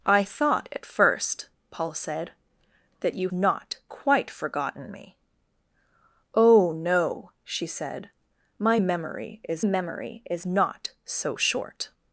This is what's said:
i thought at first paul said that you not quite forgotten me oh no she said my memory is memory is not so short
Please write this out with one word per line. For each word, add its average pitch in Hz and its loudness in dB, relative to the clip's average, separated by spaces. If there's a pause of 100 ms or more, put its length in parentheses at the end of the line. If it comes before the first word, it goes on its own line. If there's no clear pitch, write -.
i 202 6
thought - 0
at - -8
first - 0 (200)
paul 165 -6
said 160 -8 (680)
that 180 0
you 185 -2
not 185 0
quite - 0
forgotten 143 -6
me - -18 (1160)
oh 226 8
no 165 0 (120)
she - -6
said - -10 (480)
my 226 2
memory 170 -4
is 165 -2
memory 180 -2
is 175 -4
not 185 -2 (120)
so - -6
short - -4 (200)